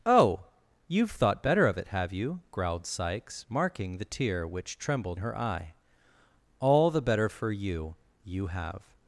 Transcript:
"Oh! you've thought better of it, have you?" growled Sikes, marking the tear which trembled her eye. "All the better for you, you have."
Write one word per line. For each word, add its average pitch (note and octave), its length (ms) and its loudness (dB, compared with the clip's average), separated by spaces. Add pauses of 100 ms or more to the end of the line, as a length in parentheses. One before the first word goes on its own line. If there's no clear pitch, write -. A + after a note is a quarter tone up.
"Oh! E3 400 6 (420)
you've G#3 240 0
thought G2+ 320 2
better E3 240 4
of F#2 100 0
it, F#2 120 -8
have F#2 220 -2
you?" C3+ 300 -4 (100)
growled F2+ 340 -2
Sikes, - 640 -6
marking G#2 500 -4
the A2 60 -6
tear F2+ 420 -2
which F2+ 320 -8
trembled F#2 420 -4
her A2 180 -6
eye. E2+ 380 -6 (880)
"All D3 300 6
the D#3 120 0
better A2 260 2
for A2 240 -4
you, E2+ 440 -4 (260)
you F#2+ 240 -4
have." F2 360 -8 (260)